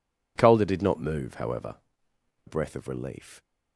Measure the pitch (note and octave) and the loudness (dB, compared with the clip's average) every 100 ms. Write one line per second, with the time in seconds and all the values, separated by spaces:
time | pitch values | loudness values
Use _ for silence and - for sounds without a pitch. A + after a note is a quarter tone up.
0 | _ _ _ - A#2 A2+ F#2+ F#2 G2 - | _ _ _ 4 6 6 4 2 0 0
1 | D2 D#2 B1 - A1+ A#1+ A1 - _ _ | -4 -4 -6 -8 -8 -6 -8 -16 _ _
2 | _ _ _ _ - D#2+ D2 - C2+ B1+ | _ _ _ _ -8 -6 -6 -8 -10 -10
3 | C2 - - - _ _ _ | -10 -14 -18 -20 _ _ _